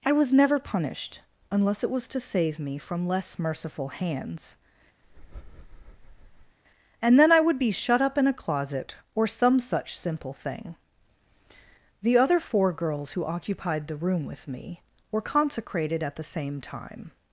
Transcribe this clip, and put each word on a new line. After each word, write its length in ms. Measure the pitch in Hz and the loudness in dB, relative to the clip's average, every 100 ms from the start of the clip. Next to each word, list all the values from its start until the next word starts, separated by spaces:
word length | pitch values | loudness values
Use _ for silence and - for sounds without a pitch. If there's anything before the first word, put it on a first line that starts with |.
I 80 | 294 | 2
was 220 | 294 269 | 2 6
never 240 | 262 277 285 | 6 6 2
punished 640 | - 190 151 - - - _ _ _ | 0 -2 -2 -6 -12 -14 _ _ _
unless 320 | 202 202 208 | 0 0 0
it 80 | 226 | -2
was 160 | 254 - | -2 -4
to 120 | 262 | -8
save 400 | - 190 165 151 | -2 0 0 -2
me 180 | 143 139 | -6 -8
from 300 | - 175 175 | -6 -4 -2
less 300 | 185 - - | -2 -4 -4
merciful 520 | 160 156 151 - 139 | -4 -4 -8 -6 -8
hands; 640 | - 170 139 - 165 - - _ _ _ _ _ - - - - - - - - - - - - - - _ _ _ _ _ | -4 -4 -4 -6 -10 -12 -14 _ _ _ _ _ -20 -16 -16 -16 -18 -20 -20 -20 -20 -20 -20 -20 -20 -20 _ _ _ _ _
and 180 | 233 254 | 6 8
then 120 | 320 | 10
I 100 | 330 | 8
would 200 | 320 269 | 6 2
be 120 | 240 | 0
shut 300 | 190 - 247 | 0 2 2
up 180 | 269 269 | 2 2
in 80 | 269 | 2
a 60 | |
closet, 640 | 269 - 143 139 139 - - _ | 0 -2 -2 -2 -6 -6 -16 _
or 100 | - 220 | -2 0
some 320 | - 247 262 | 4 4 4
such 360 | 240 156 - - | 2 -4 -4 -6
simple 360 | 175 156 131 | -4 -6 -8
thing. 420 | 143 139 - - 165 _ _ _ _ _ _ _ - _ _ _ _ | -8 -8 -8 -12 -16 _ _ _ _ _ _ _ -20 _ _ _ _
The 160 | 214 240 | 4 4
other 220 | 262 349 | 6 4
four 320 | - 208 190 | 2 2 2
girls 400 | 156 165 147 143 | 0 -4 -4 -4
who 120 | 190 | -4
occupied 640 | - 170 - 196 185 156 151 | -4 -4 -4 -4 -2 -4 -4
the 100 | 147 | -4
room 280 | 175 180 | -2 0
with 220 | 139 - - | -2 -8 -10
me, 340 | 127 - 175 _ _ _ | -10 -10 -14 _ _ _
were 100 | 214 | -6
consecrated 840 | 214 294 302 - - 180 156 160 | 0 0 0 -2 -4 -4 -2 -2
at 120 | 151 | -4
the 80 | - | -6
same 360 | 156 - 143 143 | -8 -6 -6 -6
time. 520 | - 135 - - 165 _ _ | -8 -12 -12 -14 -16 _ _